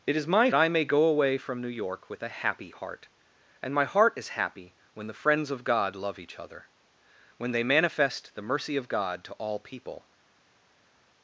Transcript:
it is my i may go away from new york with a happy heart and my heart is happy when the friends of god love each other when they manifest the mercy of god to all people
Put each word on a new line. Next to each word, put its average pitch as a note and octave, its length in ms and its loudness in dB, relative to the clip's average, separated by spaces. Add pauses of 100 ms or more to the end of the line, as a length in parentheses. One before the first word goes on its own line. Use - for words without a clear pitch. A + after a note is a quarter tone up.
it C#3+ 80 0
is D3+ 100 -2
my G#3 300 4
i D#3 140 6
may E3 160 2
go D3 200 4
away D3 340 4
from B2 220 -6
new B2 80 -6
york G#2 420 -6
with G#2 140 -8
a A#2 40 -6
happy G2+ 420 -4
heart - 380 -12 (540)
and C3 100 -4
my C#3+ 120 2
heart G#3+ 320 4
is A#2+ 140 -10
happy F#2 440 -6 (200)
when G#2+ 120 -8
the G#2+ 80 -10
friends D3+ 380 0
of B2 100 -6
god A2 320 0
love G2 240 -6
each F2+ 220 -14
other E2+ 300 -16 (680)
when B2 160 -4
they A#2+ 100 0
manifest C#3+ 720 0
the G#2+ 80 -10
mercy C#3 320 -4
of B2+ 140 -2
god F#2 340 -2
to - 120 -14
all G#2+ 260 -6
people D#2+ 480 -12 (1160)